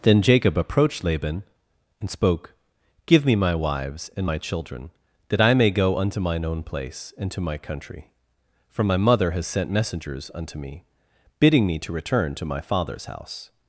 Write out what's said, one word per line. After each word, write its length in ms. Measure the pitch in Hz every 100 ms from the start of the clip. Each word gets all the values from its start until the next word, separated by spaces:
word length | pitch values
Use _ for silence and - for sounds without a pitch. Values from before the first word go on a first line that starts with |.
Then 180 | 113 104
Jacob 360 | 101 127 101 82
approached 460 | - - 147 -
Laban, 400 | 85 80 76 85 - _ _ _ _ _
and 100 | 107
spoke, 460 | - 98 85 - _ _ _ _ _
"Give 200 | - 165
me 100 | 139
my 180 | 107 92
wives 560 | 82 78 69 69 76 - -
and 80 |
my 140 | 92 78
children, 540 | - 85 78 64 73 _ _ _ _
that 140 | 104
I 120 | 110
may 160 | 127 110
go 280 | 92 95 92
unto 220 | 98 101
mine 260 | 87 85 82
own 180 | 82
place, 500 | 80 73 65 - - -
and 120 | 95
to 100 | 98
my 160 | 85 76
country, 540 | - 73 - - - _ _ _ _ _ _
for 140 | -
my 140 | 104 92
mother 340 | 107 117 90
has 140 | 87 82
sent 240 | - 87
messengers 600 | 104 110 85 76 69 -
unto 240 | 85 82 76
me, 280 | 69 76 _ _ _ _ _ _
bidding 260 | 156 151 98
me 140 | 80
to 120 | -
return 420 | 82 - 123 78 69
to 100 | 78
my 160 | 73
father's 440 | - 95 82 - -
house." 460 | 50 - - - _